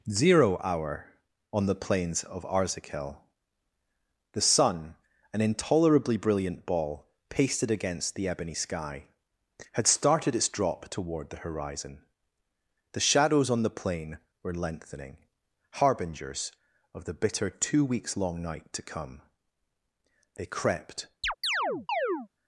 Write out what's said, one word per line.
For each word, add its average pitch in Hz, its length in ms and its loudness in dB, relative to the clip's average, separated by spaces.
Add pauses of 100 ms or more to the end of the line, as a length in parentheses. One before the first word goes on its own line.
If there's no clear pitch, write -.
Zero 120 540 6
hour 80 560 -4 (340)
on 101 140 2
the 98 80 2
plains 90 480 -2
of 92 220 -10
Arzachel. 87 720 -4 (1120)
The 107 80 -2
sun, 85 540 2 (360)
an 104 100 -2
intolerably 135 760 4
brilliant 98 480 0
ball 78 420 -2 (220)
pasted 131 400 0
against 92 460 -2
the 98 120 -4
ebony 85 280 -6
sky, 76 540 -8 (680)
had 113 120 -2
started 151 480 2
its 107 140 0
drop 90 400 -2
toward 82 440 -6
the - 120 -14
horizon. 71 600 -8 (880)
The - 80 -2
shadows 147 480 6
on 117 120 2
the 110 80 2
plain 80 500 -6 (220)
were 90 120 -6
lengthening, 76 640 -8 (540)
harbingers 85 800 -2 (400)
of 92 100 -12
the - 100 -8
bitter - 360 -2
two - 340 0
weeks 123 320 -2
long 87 260 -2
night 82 300 -8
to - 100 -10
come. 71 380 -10 (1160)
They 92 100 -8
crept - 640 -4 (1400)